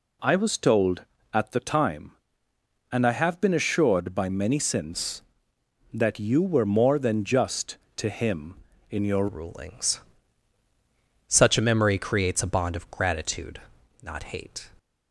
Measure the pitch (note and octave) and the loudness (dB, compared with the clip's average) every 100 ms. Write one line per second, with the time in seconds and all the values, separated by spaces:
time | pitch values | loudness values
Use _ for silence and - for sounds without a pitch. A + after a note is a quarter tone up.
0 | _ _ B2 F3+ A3 - C#3+ G#2+ F#2 F2+ | _ _ 0 2 0 0 4 4 4 0
1 | - _ _ A2 - A#2+ - D3+ C3 D2 | -8 _ _ -4 -2 -6 -2 0 0 -4
2 | - _ _ _ _ _ _ _ _ B2+ | -14 _ _ _ _ _ _ _ _ 0
3 | B2 A#2+ E3 F3 G3+ E3 - - C#3+ F2+ | 2 2 -2 2 0 2 0 2 4 4
4 | F2+ F#2 F#2+ G2 G2+ D3 - A2 D#2 E2+ | 0 -2 -2 0 0 0 0 -2 -4 -8
5 | - - _ _ _ _ _ _ _ A2+ | -8 -10 _ _ _ _ _ _ _ 0
6 | A2+ - G#2 C3+ F#3+ D3+ G2+ G#2 B2 D3 | 0 0 0 0 2 2 4 4 4 2
7 | B2+ G#2+ G#2 B2+ G#2 - - - _ - | 0 -2 0 0 0 -4 -10 -14 _ -6
8 | G#2+ - A2+ E2+ D#2 F#2 - _ _ G#2+ | -6 -2 -4 -4 -8 -16 -20 _ _ -4
9 | G2+ G2 G2+ - E2 - E2 - - - | 0 0 -2 -4 -12 -12 -14 -6 -4 -4
10 | - _ _ _ _ _ _ _ _ _ | -10 _ _ _ _ _ _ _ _ _
11 | _ _ _ - A#2+ - A2+ A2+ G#2+ G2 | _ _ _ 4 4 4 2 4 2 2
12 | - G#2 F#2 - F#2+ F#2+ F2 E2+ - - | 0 0 0 -2 -2 -2 -2 -6 -10 -4
13 | F#2 D#2+ - - - - - _ _ _ | -2 -2 -4 -8 -10 -16 -20 _ _ _
14 | - D#2 - - - - - - _ _ | -12 -12 -10 -12 -10 -16 -16 -20 _ _
15 | _ | _